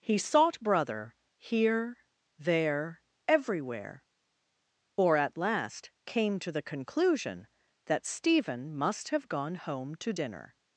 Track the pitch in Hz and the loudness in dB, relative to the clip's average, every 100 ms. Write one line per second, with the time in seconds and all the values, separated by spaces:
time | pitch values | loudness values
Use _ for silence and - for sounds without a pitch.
0 | - 208 - 302 330 - 214 185 147 110 | 0 0 4 6 6 2 2 2 2 -4
1 | 110 _ _ _ - 226 220 226 233 240 | -8 _ _ _ -2 2 2 2 -4 -10
2 | _ _ _ _ 151 165 160 143 160 165 | _ _ _ _ 0 2 2 0 -4 -10
3 | _ _ - 311 262 180 131 113 101 - | _ _ 2 2 2 -4 -4 -8 -10 -14
4 | _ _ _ _ _ _ _ _ _ - | _ _ _ _ _ _ _ _ _ 2
5 | 180 151 139 - 190 214 107 - - _ | 4 6 2 0 -2 0 -4 -10 -18 _
6 | - 240 214 196 - 151 - 143 131 294 | -4 0 0 0 -4 -6 -6 -8 -6 0
7 | 359 294 120 90 110 _ _ _ - 156 | 2 2 -2 -8 -14 _ _ _ -2 -2
8 | - - 330 320 220 123 143 147 156 214 | -2 -4 2 2 2 -6 -6 -2 -2 -2
9 | - 302 - 151 143 175 - 135 131 160 | -4 -4 -2 -4 -4 -6 -6 -6 -6 -8
10 | 233 180 135 87 52 _ _ | -6 -4 -6 -8 -16 _ _